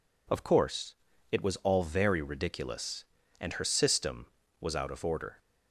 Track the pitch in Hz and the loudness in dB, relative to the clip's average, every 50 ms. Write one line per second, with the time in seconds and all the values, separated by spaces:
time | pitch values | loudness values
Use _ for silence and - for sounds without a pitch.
0 | _ _ _ _ _ - - - - - 180 135 76 67 - - - - - _ | _ _ _ _ _ -4 -4 -4 2 4 6 6 6 4 -2 -8 -10 -10 -14 _
1 | _ _ _ _ _ _ - - 104 98 90 - - 98 95 92 90 80 78 95 | _ _ _ _ _ _ -4 0 0 -2 -2 0 2 4 4 4 2 2 0 2
2 | 101 104 95 82 73 67 73 69 87 85 - - 73 62 58 - - - - - | 2 4 2 0 -2 -4 -4 -4 -4 -4 -4 -6 -6 -6 -6 -6 -6 -8 -8 -10
3 | - _ _ _ _ _ _ _ - 87 - - 113 - - - 151 131 - - | -14 _ _ _ _ _ _ _ -8 -6 -6 -4 -2 0 2 2 4 4 2 2
4 | - 76 62 58 60 - _ _ _ _ _ _ - 82 76 73 67 67 69 - | 0 -4 -6 -6 -14 -18 _ _ _ _ _ _ -6 -4 -2 -2 -4 -4 -6 -4
5 | - 85 80 71 - 52 - - _ _ _ _ _ _ | -2 -2 -2 -2 -4 -10 -12 -16 _ _ _ _ _ _